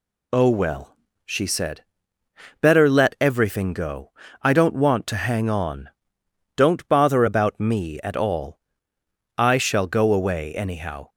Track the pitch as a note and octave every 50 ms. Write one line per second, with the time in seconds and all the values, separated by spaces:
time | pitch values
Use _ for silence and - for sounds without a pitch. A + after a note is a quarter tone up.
0 | _ _ _ _ _ _ - B2+ B2+ B2+ A#2 G2+ F#2 D#2 D2 C2+ C2+ _ _ _
1 | _ _ _ _ _ - - - G2+ F2+ - - F#2 D#2 D2+ - _ _ _ _
2 | _ _ _ _ _ _ _ - - - _ _ - D3+ D#3+ D#3+ D3+ C#3+ C3+ C#3
3 | C3+ B2+ - _ C#3+ C#3+ B2+ A#2+ A2+ G2 - G#2+ F#2+ F#2 E2+ - E2+ D2+ C#2+ C#2
4 | C2+ _ _ _ - - - _ - C3+ C3+ D#3+ E3 E3 - C3+ C#3 C#3+ C3 G#2+
5 | - - G#2+ G2 F2+ A#2 A#2+ A2 A2 A2 G#2+ G2+ F2+ D#2+ C#2 C#2 C#2 - _ _
6 | _ _ _ _ _ _ _ _ _ _ _ - C3 D#3 F3+ - - _ D#3 C#3+
7 | D3 C#3+ C#3 B2+ A#2 A2 G2+ A2 G#2 G#2 _ - G#2 A2 A#2 G#2+ F2 D#2+ D2+ D2
8 | - G2 - C2 G#2 G#2+ F2+ D#2 C#2 C#2 - _ _ _ _ _ _ _ _ _
9 | _ _ _ _ _ _ _ - A#2+ B2 B2+ C3 - - - G#2 F#2+ E2+ - A2+
10 | A2 A2 G#2 F#2+ F#2 G2 F2+ E2 D2+ D2+ - F#2+ G#2 F#2+ F2+ D#2+ D#2+ E2 D2 C#2+
11 | C2+ _ _